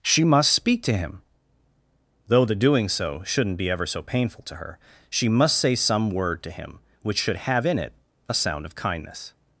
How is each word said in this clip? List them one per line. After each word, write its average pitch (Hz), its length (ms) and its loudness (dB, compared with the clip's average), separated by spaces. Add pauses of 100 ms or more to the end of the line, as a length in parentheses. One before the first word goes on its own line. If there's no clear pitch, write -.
She - 220 2
must 147 280 6
speak 240 320 0
to 110 140 2
him! 87 240 -6 (1040)
Though 123 180 6
the 107 100 0
doing 117 340 4
so 78 340 -4
shouldn't 101 340 -2
be 92 120 -2
ever 87 160 -2
so 82 160 -6
painful - 440 -4
to 76 100 -12
her, - 240 -14 (300)
she - 180 0
must 120 320 4
say 127 160 2
some 110 340 0
word 90 340 -2
to 82 80 -12
him 76 280 -14 (220)
which 104 180 -2
should 101 160 -2
have 123 300 0
in 165 140 0
it 69 140 -6 (360)
a - 40 -4
sound 76 320 -4
of 82 100 -14
kindness. - 580 -8 (260)